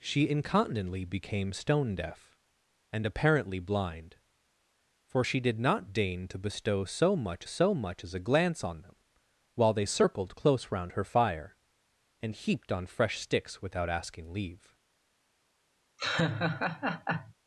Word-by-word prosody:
She 150 Hz, +1 st, +3 dB
incontinently 120 Hz, -, +1 dB
became 95 Hz, +1 st, -4 dB
stone 145 Hz, +1 st, +1 dB
deaf; 85 Hz, -3 st, -8 dB, 0.6 s
and 110 Hz, +1 st, -3 dB
apparently 120 Hz, -6 st, +3 dB
blind, 90 Hz, -4 st, -3 dB, 0.9 s
for 130 Hz, -, +1 dB
she 130 Hz, +2 st, +1 dB
did 120 Hz, -3 st, +1 dB
not 105 Hz, -7 st, +2 dB
deign 95 Hz, -3 st, -1 dB
to -, -, -9 dB
bestow 100 Hz, 0 st, -1 dB
so 170 Hz, -, +3 dB
much 100 Hz, -, -5 dB
so 185 Hz, +5 st, +3 dB
much 95 Hz, -, -6 dB
as 85 Hz, -, -11 dB
a 90 Hz, -1 st, -6 dB
glance 160 Hz, -, +3 dB
on 85 Hz, -3 st, -5 dB
them, -, -, -24 dB, 0.6 s
while 110 Hz, -2 st, +6 dB
they 105 Hz, -2 st, +1 dB
circled 100 Hz, -1 st, +2 dB
close 135 Hz, -8 st, +3 dB
round 90 Hz, -4 st, -4 dB
her 100 Hz, -, -1 dB
fire, 100 Hz, -8 st, +1 dB, 0.6 s
and 110 Hz, -1 st, -4 dB
heaped 110 Hz, +1 st, -2 dB
on 90 Hz, 0 st, -2 dB
fresh -, -, 0 dB
sticks -, -, -2 dB
without 90 Hz, -3 st, -3 dB
asking 85 Hz, 0 st, -5 dB
leave. 95 Hz, -2 st, -8 dB
100 Hz, 135 wpm, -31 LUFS, 90-125 Hz, 0.9 s, while